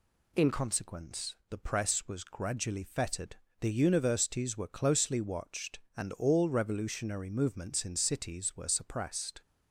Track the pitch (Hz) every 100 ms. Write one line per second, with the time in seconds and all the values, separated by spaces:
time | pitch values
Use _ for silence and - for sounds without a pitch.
0 | _ _ _ - 147 - 127 - - 87
1 | 82 - - - _ 101 - 104 104 -
2 | - 95 - - 101 120 117 98 90 -
3 | 120 - 80 - _ _ 113 107 160 175
4 | 123 117 - 120 127 110 92 - 139 147
5 | - 123 104 90 - - - - - -
6 | 98 - 127 160 170 127 107 104 107 -
7 | 110 101 95 107 139 - 87 - 98 90
8 | - 143 - 85 98 - 82 - - 127
9 | 98 - - - _ _ _